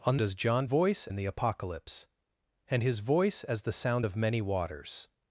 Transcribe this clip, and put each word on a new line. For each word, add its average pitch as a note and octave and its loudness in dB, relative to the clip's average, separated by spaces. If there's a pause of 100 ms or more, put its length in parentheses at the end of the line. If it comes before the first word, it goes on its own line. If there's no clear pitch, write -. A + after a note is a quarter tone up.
On C3 4
does G#2 2
John A#2 2
voice E3+ 2
in G2 -8
the G2 -2
Apocalypse," F#2+ -4 (640)
And A#2+ 2
His A#2 0
voice E3+ 0
as A2+ -2
the A2 -2
sound A#2+ 0
of G2 -2
many A2 2
waters." F2 -4 (240)